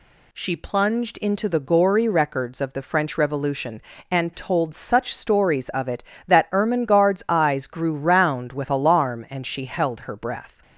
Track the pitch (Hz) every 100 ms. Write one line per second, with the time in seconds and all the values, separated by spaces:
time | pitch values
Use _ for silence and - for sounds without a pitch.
0 | _ _ _ - - 165 - 196 202 233
1 | 240 - 208 202 208 160 135 170 185 208
2 | 233 175 147 131 123 - 135 180 - 156
3 | 151 - 147 147 143 143 120 110 - -
4 | - 175 170 - - 180 165 - - 240
5 | - - - 202 190 143 - 131 127 123
6 | - - - 170 - 190 220 247 226 202
7 | 202 190 - 165 156 139 - 165 165 151
8 | 156 180 175 127 123 127 135 139 147 170
9 | 131 117 110 135 127 - 127 - 143 113
10 | - 101 117 120 - _ _